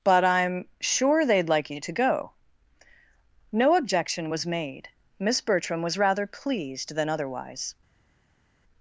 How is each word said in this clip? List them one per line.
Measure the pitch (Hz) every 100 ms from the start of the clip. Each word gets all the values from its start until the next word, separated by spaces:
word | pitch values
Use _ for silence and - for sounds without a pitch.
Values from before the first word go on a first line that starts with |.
But | - 185
I'm | 180 180 180 180 - _
sure | - - 262 311 285
they'd | 196 165
like | 156 147
you | 147
to | -
go." | 170 262 165 87 _ _ _ _ _ - _ _ _ _ _ _
No | 214 269
objection | 359 233 180 156 - 160
was | 156 165
made. | 170 147 135 - _ _ _
Miss | 196 247
Bertram | - 185 - 165
was | 170 180
rather | 202 190 202
pleased | - 277 247 139 131 - 151
than | 156
otherwise. | 156 139 127 131 131 - - _ _ _ _ _ _ _ _ _ _